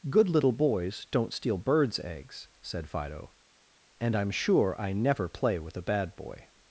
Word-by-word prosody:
"Good 215 +6 +6
little 150 -6 +5
boys 110 -8 0
don't 115 -3 -1
steal 110 -5 -1
birds' 135 - +2
eggs," 80 -6 -11
said - - -7
Fido, 75 +1 -8 0.7
"and 115 -1 0
I'm 100 -1 0
sure 100 - +3
I 100 -2 -3
never 105 -3 +1
play - - 0
with 80 +2 -12
a - - -5
bad 100 -1 -2
boy." - - -13
105 Hz, 170 wpm, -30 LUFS, 90-135 Hz, 0.7 s, Good